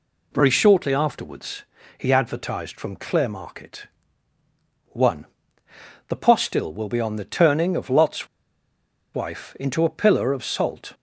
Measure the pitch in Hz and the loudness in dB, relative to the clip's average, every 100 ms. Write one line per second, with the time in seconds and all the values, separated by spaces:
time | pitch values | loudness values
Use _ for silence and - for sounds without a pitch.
0 | _ _ _ 131 139 - 208 196 143 135 | _ _ _ 2 2 4 4 4 2 0
1 | 151 - 78 69 - - - _ - _ | -2 -4 -12 -12 -12 -14 -18 _ -20 _
2 | 123 131 127 131 - 101 82 - 107 95 | 2 2 2 -6 -6 -6 -8 -10 -10 -10
3 | - 170 120 101 85 - - - - _ | -2 0 0 -4 -12 -16 -18 -20 -20 _
4 | _ _ _ _ _ _ _ _ _ 113 | _ _ _ _ _ _ _ _ _ 0
5 | 127 78 - _ _ _ _ - - - | 0 0 -16 _ _ _ _ -20 -20 -20
6 | _ - - 233 - 151 85 92 104 120 | _ 0 4 4 2 -2 -4 -6 -4 -2
7 | 113 107 98 - 165 147 175 165 107 135 | -2 -4 -8 2 4 4 0 -2 0 2
8 | 160 - - _ _ _ _ _ _ _ | 2 -2 -14 _ _ _ _ _ _ _
9 | _ - 85 85 - - 139 160 165 - | _ -8 -6 -10 -14 -8 -6 0 -2 2
10 | 214 131 117 135 - - - - - - | 2 4 0 -4 -6 -4 -4 -4 -18 -20